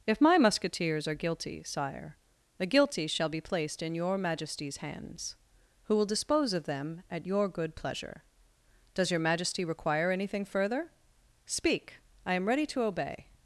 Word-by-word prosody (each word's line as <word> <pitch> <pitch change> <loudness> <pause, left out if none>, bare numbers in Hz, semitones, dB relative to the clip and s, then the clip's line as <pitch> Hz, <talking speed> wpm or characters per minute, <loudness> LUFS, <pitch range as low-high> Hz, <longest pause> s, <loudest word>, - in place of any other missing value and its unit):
"If 220 0 +3
my 330 +4 +9
Musketeers 175 - +3
are 155 - 0
guilty, 165 +1 -4
sire, 145 +1 -6 0.4
the 185 - -1
guilty 275 - +4
shall 160 +1 +1
be 160 +1 -4
placed 155 -2 -3
in 165 0 -3
your 175 +3 0
Majesty's 155 -5 -3
hands, - - -8 0.5
who 215 - +2
will 210 -1 +4
dispose 270 +4 +2
of 175 -3 -1
them 155 +4 -6
at 170 0 -7
your 200 +2 +2
good 160 -3 -5
pleasure. - - -7 0.7
Does 185 -2 +2
your 170 - +2
Majesty 170 +3 +1
require 160 0 0
anything 200 +2 -1
further? 205 - -1 0.5
Speak, 340 - 0 0.3
I 185 - +1
am 180 +2 0
ready 265 +6 +3
to 270 -3 -2
obey." 210 -6 -3
180 Hz, 160 wpm, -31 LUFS, 160-205 Hz, 0.7 s, my